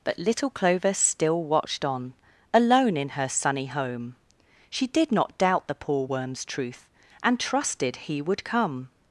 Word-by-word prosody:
But -, -, -2 dB
little 230 Hz, -, 0 dB
Clover 190 Hz, -3 st, +2 dB
still 165 Hz, -2 st, +3 dB
watched 155 Hz, -1 st, 0 dB
on, 130 Hz, -2 st, -5 dB, 0.4 s
Alone 235 Hz, -, +6 dB
in 140 Hz, 0 st, -3 dB
her 135 Hz, -1 st, -3 dB
sunny 135 Hz, +1 st, 0 dB
home; 125 Hz, -3 st, -6 dB, 0.5 s
She 260 Hz, -, -1 dB
did 320 Hz, +2 st, +1 dB
not 215 Hz, -, +1 dB
doubt 185 Hz, -4 st, +2 dB
the 145 Hz, -, -4 dB
poor 140 Hz, -2 st, -2 dB
worm's 130 Hz, -1 st, -5 dB
truth, 125 Hz, -3 st, -7 dB, 0.4 s
And 235 Hz, +2 st, +3 dB
trusted 250 Hz, -, -1 dB
he 145 Hz, +4 st, -6 dB
would 190 Hz, +7 st, -2 dB
come. 140 Hz, -, -2 dB
150 Hz, 160 wpm, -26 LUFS, 130-215 Hz, 0.5 s, Alone